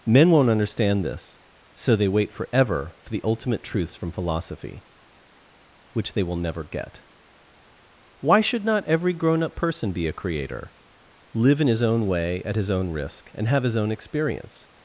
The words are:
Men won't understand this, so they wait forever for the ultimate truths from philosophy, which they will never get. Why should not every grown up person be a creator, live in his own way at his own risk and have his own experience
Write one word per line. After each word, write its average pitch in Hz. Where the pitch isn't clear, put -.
Men 139
won't 143
understand 101
this, -
so -
they 101
wait 101
forever 90
for -
the 110
ultimate 113
truths -
from 85
philosophy, 85
which -
they 104
will 87
never 85
get. -
Why 170
should 220
not 214
every 165
grown 160
up -
person 156
be 85
a 76
creator, 69
live 135
in 151
his 117
own 113
way 90
at 101
his 104
own 92
risk 73
and 113
have 135
his 117
own 107
experience 113